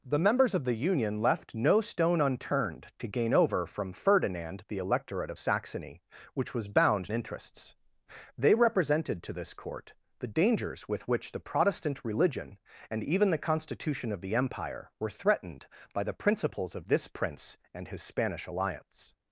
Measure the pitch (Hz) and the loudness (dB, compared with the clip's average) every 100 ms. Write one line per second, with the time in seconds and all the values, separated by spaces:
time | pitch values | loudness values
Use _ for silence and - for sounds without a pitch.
0 | 123 147 185 247 254 175 127 110 151 170 | 0 4 4 6 4 4 0 0 2 2
1 | 107 107 117 170 - 113 127 208 214 - | 2 2 2 2 -2 0 4 4 2 0
2 | 170 175 139 127 - 139 104 65 - _ | 2 4 2 0 0 0 0 -4 -14 _
3 | 110 120 117 143 156 95 82 - 95 92 | -4 0 4 4 4 2 -2 -4 -6 0
4 | - 196 113 90 82 98 - 98 92 127 | 4 4 2 -2 -6 -8 -6 -4 0 -2
5 | - 95 80 85 - 104 - 104 73 73 | -2 -6 -4 -4 0 0 -2 -8 -8 -14
6 | _ - - - 127 120 104 127 160 104 | _ -20 -8 -4 -2 -4 0 2 4 2
7 | 92 113 - - - - - - _ _ | 0 -4 -4 -10 -10 -12 -14 -16 _ _
8 | _ - - - 139 214 233 196 139 156 | _ -20 -18 2 4 6 4 4 2 2
9 | 151 95 - 87 85 - - 69 - _ | 0 -4 -4 -6 -8 -8 -8 -8 -12 _
10 | _ _ 117 127 202 220 95 71 - 104 | _ _ -2 2 4 2 -2 -6 -4 -4
11 | - 120 - 92 - 143 185 180 156 139 | 0 0 0 -8 -4 2 2 2 -4 -4
12 | 117 110 170 101 71 101 _ - - 113 | -2 2 2 2 -8 -14 _ -20 -6 -4
13 | 120 185 202 160 - 160 - 117 - 139 | 0 2 2 2 0 -2 -2 -4 -4 -2
14 | 117 98 95 110 131 - 78 62 - _ | -4 -4 0 0 0 -2 -6 -8 -12 _
15 | 107 - 190 208 - 69 - - - 101 | -6 0 0 0 -2 -12 -16 -20 -6 -4
16 | 101 - 202 214 147 - 92 95 90 151 | -4 0 0 2 -2 -2 -4 -6 0 0
17 | - - 90 73 - - _ 90 92 95 | 0 -4 -4 -4 -10 -12 _ -12 -8 -8
18 | - - 113 82 - 87 95 76 _ - | -6 -2 -2 -2 -6 -2 -2 -4 _ -18
19 | - _ _ | -18 _ _